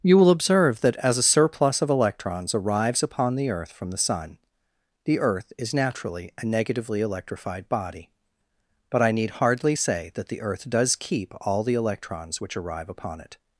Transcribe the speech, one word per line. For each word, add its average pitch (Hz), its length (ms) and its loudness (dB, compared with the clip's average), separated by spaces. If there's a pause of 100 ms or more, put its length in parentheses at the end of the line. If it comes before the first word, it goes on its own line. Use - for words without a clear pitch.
You 185 140 8
will 180 140 10
observe 170 500 2
that 123 160 4
as 123 200 2
a 123 60 0
surplus 151 580 4
of 143 80 0
electrons 101 640 0
arrives 107 480 0
upon 127 320 -2
the 135 140 -2
earth 85 220 -4
from 92 200 -10
the 92 60 -6
sun, 80 420 -4 (680)
the 156 140 2
earth 104 380 -2
is 117 160 -6
naturally 117 640 -4
a - 80 -10
negatively 110 560 -2
electrified 98 680 -8
body, 90 400 -6 (800)
but 120 120 2
I 113 100 4
need 110 200 0
hardly 127 440 2
say 87 400 -4
that - 140 -8
the - 120 -8
earth 101 300 -6
does 120 260 2
keep - 460 -6
all 101 220 0
the 123 100 0
electrons 98 680 -6
which 101 160 -8
arrive 82 320 -8
upon 85 320 -10
it. - 200 -20 (220)